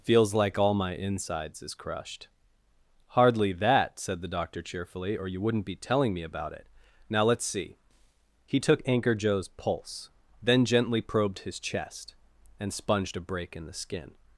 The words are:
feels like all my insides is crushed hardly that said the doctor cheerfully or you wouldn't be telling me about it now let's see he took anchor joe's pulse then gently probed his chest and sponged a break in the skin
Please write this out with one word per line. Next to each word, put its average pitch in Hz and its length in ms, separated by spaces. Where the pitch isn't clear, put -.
feels 113 300
like 104 240
all 101 160
my 92 220
insides 87 680
is - 140
crushed - 520
hardly 113 440
that 104 460
said 90 220
the 90 60
doctor 85 340
cheerfully 92 560
or 95 100
you 92 140
wouldn't 110 240
be 92 100
telling 127 380
me 87 100
about 78 300
it - 140
now 107 140
let's 117 220
see - 320
he 135 160
took 151 260
anchor 123 280
joe's 101 340
pulse - 600
then 123 240
gently 117 360
probed 104 400
his - 180
chest - 560
and 101 120
sponged 101 440
a 92 40
break 87 360
in 82 100
the 78 60
skin - 400